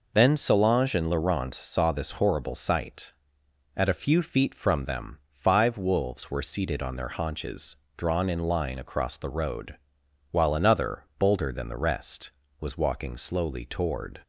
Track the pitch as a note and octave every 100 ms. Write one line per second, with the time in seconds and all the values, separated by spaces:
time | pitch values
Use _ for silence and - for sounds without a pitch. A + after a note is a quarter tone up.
0 | _ G#2 B2+ D3+ - G#2 G#2+ A#2+ C3 F2+
1 | E2 E2 E2+ D#2+ B1+ - - - E2 C#2+
2 | C#2 - G#2 D#2 C2+ B1 - E2 - -
3 | - _ _ _ _ _ _ - F#2+ F2+
4 | - E3 D#3+ C3+ C#3 - G#2 D2+ C2+ B1
5 | A1 - _ _ F#2+ G2 A#2 A2+ F#2 F2+
6 | B1+ B1+ - C#2 - - E2+ C#2+ C2 B1+
7 | B1 - D#2+ D2+ B1 G1+ - - _ -
8 | E2+ E2 F#2+ E2+ E2 E2+ C#2 C2 C2 -
9 | B1 - C#2+ D2+ D2+ A1+ - - _ _
10 | _ _ _ - D#2 D2+ G2+ G2 A#1+ G#1
11 | _ _ G2 G#2 C#2 B1 A#1 A#1 D#2+ B1+
12 | - - - _ _ _ D2 - D2+ -
13 | C#2 B1 - F2+ E2 B1 A#1 - F2 B1+
14 | G1+ -